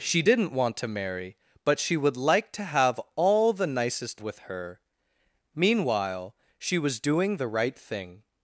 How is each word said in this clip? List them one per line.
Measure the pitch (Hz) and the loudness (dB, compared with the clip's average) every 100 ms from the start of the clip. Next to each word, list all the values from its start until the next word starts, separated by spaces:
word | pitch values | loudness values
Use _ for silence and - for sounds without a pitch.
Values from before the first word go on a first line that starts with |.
She | - 170 | 0 2
didn't | 160 240 180 | 4 4 2
want | 131 120 - | 0 -2 -2
to | 117 | -6
marry, | 104 95 92 92 - _ _ | -4 -4 -6 -8 -14 _ _
but | - 147 | 0 0
she | - 165 | 0 2
would | 143 127 | 2 2
like | 139 190 - | 2 2 0
to | - | -12
have | 190 147 127 117 - - | -2 2 2 0 -8 0
all | 180 214 220 | 2 4 2
the | 190 175 | 2 -2
nicest | 127 120 - 120 - | 0 -2 -4 -10 -8
with | 107 - | -10 -10
her... | - 92 87 92 _ _ _ _ _ _ _ | -10 -8 -8 -14 _ _ _ _ _ _ _
Meanwhile | 151 190 233 143 107 98 92 92 _ _ _ | 0 2 4 2 0 -2 -6 -10 _ _ _
she | - 180 | -4 0
was | 147 120 | -2 -2
doing | 147 156 196 185 | 0 2 0 -2
the | 120 | -2
right | 110 123 - | 0 -2 -2
thing. | - 104 90 92 _ _ | -8 -8 -8 -16 _ _